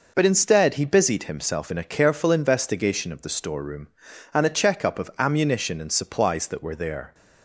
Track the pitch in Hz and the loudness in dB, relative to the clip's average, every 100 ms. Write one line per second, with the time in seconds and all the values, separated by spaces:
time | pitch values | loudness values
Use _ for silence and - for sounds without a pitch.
0 | _ - 190 190 - 208 170 - 143 196 | _ 2 2 2 4 4 4 2 2 4
1 | 180 101 - 78 - 80 - 85 85 - | 4 -2 -4 -8 -4 -4 -4 -6 -6 2
2 | 147 156 165 165 139 127 - 98 104 98 | 2 4 2 2 2 0 0 0 0 0
3 | 87 73 78 - - 76 71 73 76 _ | -6 -8 -8 -8 -6 -6 -6 -10 -14 _
4 | - - - 151 156 160 208 190 98 - | -20 -20 -2 0 2 2 0 2 -2 -2
5 | 90 - 131 151 151 123 - 82 78 - | -8 -2 0 2 0 0 -2 -6 -4 -6
6 | - - 104 82 - - 80 78 82 73 | -4 0 0 0 -6 -8 -8 -6 -6 -6
7 | - _ _ _ | -10 _ _ _